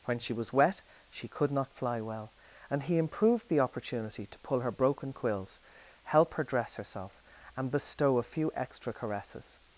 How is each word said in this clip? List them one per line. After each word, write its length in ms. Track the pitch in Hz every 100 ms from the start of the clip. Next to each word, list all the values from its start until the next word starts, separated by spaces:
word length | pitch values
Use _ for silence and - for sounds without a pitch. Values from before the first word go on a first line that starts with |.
When 140 | - 120
she 140 | -
was 180 | 117 113
wet 300 | 131 160 - - - -
she 180 | - 117
could 240 | - 143
not 220 | 139 131
fly 280 | - 123 120
well, 320 | 110 110 107 - - - -
and 140 | 143
he 140 | 139 165
improved 520 | 160 - 220 233 -
the 100 | 151
opportunity 680 | 127 - - 120 110 -
to 140 | 101 -
pull 220 | - 131
her 100 | 123
broken 420 | 101 131 143 135
quills, 460 | 131 120 101 95 - - - - -
help 300 | - 156 165
her 80 | -
dress 320 | 143 127 113
herself, 460 | - 101 104 95 - - - -
and 140 | - 131
bestow 480 | 139 - - 143 123
a 60 |
few 280 | 117 - 156
extra 380 | - 127 - -
caresses. 680 | - 110 101 - - - - -